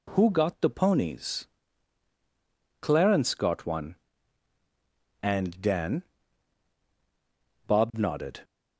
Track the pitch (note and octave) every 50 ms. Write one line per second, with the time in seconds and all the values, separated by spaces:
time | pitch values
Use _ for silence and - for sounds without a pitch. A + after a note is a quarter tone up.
0 | _ - - - G#3+ A3+ F#3 E3+ D#3 E3+ - _ - D3+ - - F#3 G3+ F#3+ D3
1 | F2+ D#2+ C2+ - - - - - - _ _ _ _ _ _ _ _ _ _ _
2 | _ _ _ _ _ _ _ _ _ _ _ _ _ _ _ _ - - D3 D#3
3 | F3+ G#3 G#3 E3 B2 - - - G#2+ F2+ E2+ - - E2+ D#2+ D#2+ D2+ D#2 F2+ _
4 | _ _ _ _ _ _ _ _ _ _ _ _ _ _ _ _ _ _ _ _
5 | _ _ _ _ - G2+ G2+ G2 F#2+ F2+ F2 F#2 F#2+ G#2 F#2+ F2 D#2+ E2+ A#2+ F3
6 | - _ _ _ _ _ _ _ _ _ _ _ _ _ _ _ _ _ _ _
7 | _ _ _ _ _ _ _ _ _ _ _ _ _ - G#2+ G#2 A2+ A#2 A2+ A2+
8 | G#2+ F2 D2+ C#2+ C#2+ C2+ - - - _ _ _ _ _ _